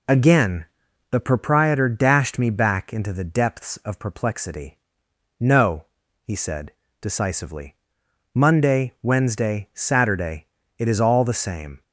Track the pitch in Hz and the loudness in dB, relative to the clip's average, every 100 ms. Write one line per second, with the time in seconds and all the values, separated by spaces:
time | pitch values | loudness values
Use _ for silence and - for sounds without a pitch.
0 | - 135 139 170 104 87 80 _ _ _ | 2 4 6 4 2 -2 -10 _ _ _
1 | _ 123 - 123 - 151 156 139 131 110 | _ -4 0 -2 2 2 2 2 0 2
2 | 131 143 127 - 120 104 110 95 - 110 | 4 4 2 -2 -2 2 0 0 -6 -6
3 | 104 92 87 117 120 - - - - 98 | -6 -6 -4 0 -2 -4 -16 -12 -10 -8
4 | 101 - 117 - 95 76 69 _ _ _ | -10 -4 -6 -4 -10 -10 -14 _ _ _
5 | _ _ _ _ 123 139 107 78 _ _ | _ _ _ _ 2 4 4 0 _ _
6 | _ _ - 101 - 76 78 _ _ _ | _ _ -10 -8 -6 -8 -10 _ _ _
7 | 104 - 98 87 82 78 71 _ _ _ | -8 -4 -4 -4 -10 -12 -14 _ _ _
8 | _ _ _ 127 147 160 143 131 131 _ | _ _ _ 2 4 4 2 0 -2 _
9 | 117 131 127 110 110 104 101 - - 131 | 0 2 0 -2 -4 -4 -8 -12 -2 2
10 | 117 95 85 78 _ _ _ _ 117 107 | 2 0 -4 -8 _ _ _ _ -2 2
11 | 113 123 120 117 - 82 76 71 _ | 2 2 0 -4 -6 -8 -12 -16 _